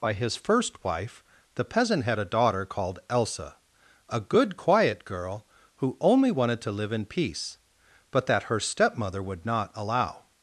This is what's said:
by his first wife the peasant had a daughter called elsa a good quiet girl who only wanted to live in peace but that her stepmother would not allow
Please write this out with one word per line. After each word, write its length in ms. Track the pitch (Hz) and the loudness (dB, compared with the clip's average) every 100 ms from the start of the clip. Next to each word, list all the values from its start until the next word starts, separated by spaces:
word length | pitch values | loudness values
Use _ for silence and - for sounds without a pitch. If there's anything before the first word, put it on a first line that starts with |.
by 120 | 113 | -2
his 220 | 104 120 | -2 -4
first 480 | - - 233 226 - | -4 2 2 2 -6
wife 400 | 98 82 107 - _ _ _ | -4 -4 -6 -12 _ _ _
the 80 | - | -8
peasant 400 | - 226 240 190 | -2 0 0 0
had 160 | 117 107 | 0 -2
a 60 | |
daughter 400 | 95 113 120 95 | 0 4 4 2
called 340 | 95 - 92 92 - | -4 -4 -4 -6 -2
elsa 460 | 123 110 - 73 - _ _ _ _ - | 0 0 -4 -12 -16 _ _ _ _ -6
a 100 | 117 | -6
good 380 | 104 208 254 | 2 2 2
quiet 500 | - - 202 160 104 | 0 2 4 4 0
girl 400 | - 92 90 104 _ _ _ | -8 -8 -6 -10 _ _ _
who 220 | _ 135 - | _ -4 2
only 300 | 170 254 269 | 4 4 4
wanted 300 | 147 120 117 | 2 0 0
to 100 | 117 | -4
live 200 | 101 104 | -4 -4
in 140 | 110 | -4
peace 540 | 104 - 131 - - - _ _ _ _ _ | -4 -4 -4 -4 -12 -14 _ _ _ _ _
but 160 | 135 | 0
that 180 | - 107 | 2 0
her 160 | - 110 | 2 -2
stepmother 600 | - - 226 120 101 95 | -2 2 2 2 -4 -4
would 240 | 95 92 | -6 -6
not 260 | 110 113 101 | -2 -2 -2
allow 480 | - 104 123 92 - _ _ | -6 -2 0 -2 -4 _ _